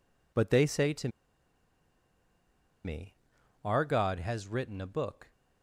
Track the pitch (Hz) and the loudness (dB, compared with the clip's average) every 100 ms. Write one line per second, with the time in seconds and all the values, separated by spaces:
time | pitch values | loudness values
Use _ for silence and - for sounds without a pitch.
0 | _ _ _ - 113 123 147 - 143 151 | _ _ _ 0 4 6 4 2 0 0
1 | 131 - _ _ _ _ _ _ _ _ | -6 -8 _ _ _ _ _ _ _ _
2 | _ _ _ _ _ _ _ _ 92 78 | _ _ _ _ _ _ _ _ -10 -8
3 | 98 _ _ _ _ _ 104 117 151 135 | -12 _ _ _ _ _ -2 0 2 2
4 | 98 92 87 117 98 117 113 98 92 156 | 2 -2 -4 -6 -4 -6 -4 -8 -6 -6
5 | 120 - - _ _ _ | -6 -8 -20 _ _ _